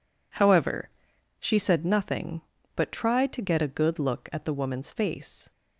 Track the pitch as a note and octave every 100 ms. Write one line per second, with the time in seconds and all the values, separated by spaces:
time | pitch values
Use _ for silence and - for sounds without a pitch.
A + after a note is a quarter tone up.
0 | _ _ _ - G3+ F#3 - - - _
1 | _ _ _ _ - G#3+ - E3 E3+ G#3
2 | - B2+ - E3 _ _ _ - D#3+ -
3 | A3+ B3 C4+ - G3 E3 D3 C3+ D#3 D#3+
4 | C#3 A#2+ - - - C#3 C3 C3 - -
5 | G#3+ - - - - _ _